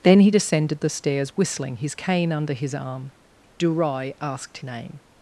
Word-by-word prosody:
Then 185 Hz, +2 st, +10 dB
he 200 Hz, +1 st, +9 dB
descended 155 Hz, -7 st, +2 dB
the 155 Hz, -, +1 dB
stairs 140 Hz, -2 st, -2 dB
whistling, 140 Hz, -9 st, -2 dB
his 145 Hz, +2 st, -5 dB
cane 175 Hz, -2 st, 0 dB
under 150 Hz, -1 st, -2 dB
his 140 Hz, +1 st, -5 dB
arm. 130 Hz, -1 st, -8 dB, 0.5 s
Duroy 155 Hz, -6 st, 0 dB
asked 135 Hz, -2 st, -8 dB
name. 140 Hz, +5 st, -12 dB
150 Hz, 160 wpm, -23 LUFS, 135-170 Hz, 0.5 s, Then